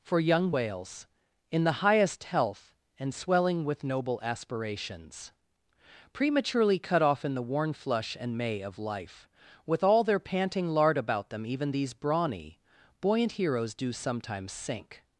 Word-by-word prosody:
For 175 - +2
young 165 +2 +3
whales, 105 - -4 0.4
in 165 0 +2
the 165 +3 +1
highest 205 -2 +5
health, - - -2 0.2
and 135 -1 -4
swelling 180 -2 +2
with 150 0 -3
noble 130 -2 -2
aspirations, 110 -7 -7 0.8
prematurely 260 -8 +3
cut 170 -1 +2
off 145 -3 +4
in 145 -2 -2
the 125 - -3
worn 150 +6 -1
flush 115 -5 -3
and 120 -1 -5
May 110 -4 -3
of 100 -1 -10
life, 105 -4 -8 0.4
with 165 +2 0
all 215 +4 +7
their 205 -3 +3
panting 190 0 -1
lard 155 -1 +5
about 105 -6 -2
them; 110 0 -8
even 135 +4 -3
these 140 -2 -2
brawny, 140 - -2 0.4
buoyant 220 +4 +2
heroes 125 - -1
do 125 +2 -4
sometimes 110 -6 -6
sink. - - -8
140 Hz, 150 wpm, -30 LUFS, 115-175 Hz, 0.8 s, all